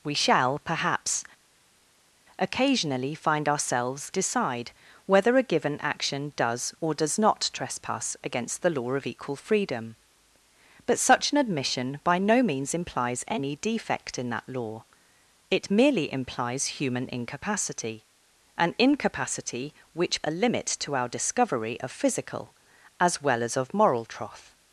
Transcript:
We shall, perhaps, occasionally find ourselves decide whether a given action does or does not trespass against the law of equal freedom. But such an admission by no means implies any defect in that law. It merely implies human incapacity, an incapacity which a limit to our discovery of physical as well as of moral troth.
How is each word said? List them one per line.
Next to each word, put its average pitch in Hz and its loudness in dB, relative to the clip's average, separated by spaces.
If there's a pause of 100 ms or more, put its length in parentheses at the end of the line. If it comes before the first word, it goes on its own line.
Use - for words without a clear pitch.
We 147 -4
shall, 147 4
perhaps, - -2 (1160)
occasionally 156 0
find 151 2
ourselves 135 -2
decide 170 -2 (340)
whether 196 6
a 254 6
given 151 0
action 143 -4
does 123 0
or 160 0
does 151 0
not - 2
trespass - -6
against 127 -6
the 180 2
law 127 -2
of 135 -2
equal 135 -6
freedom. 127 -2 (880)
But 233 2
such - 4
an 285 4
admission 143 0
by 175 4
no 220 4
means 143 0
implies 127 -2
any 143 -4
defect - -4
in 123 -4
that - -6
law. 113 -6 (680)
It - 0
merely 226 4
implies 127 -4
human 127 -2
incapacity, 123 -6 (540)
an 170 2
incapacity 151 0 (200)
which - -2
a 151 0
limit 180 0 (140)
to 143 -4
our 123 0
discovery 120 -2
of - -8
physical - -4 (460)
as 180 2
well 123 2
as 117 -4
of 131 -2
moral 156 4
troth. - -14 (200)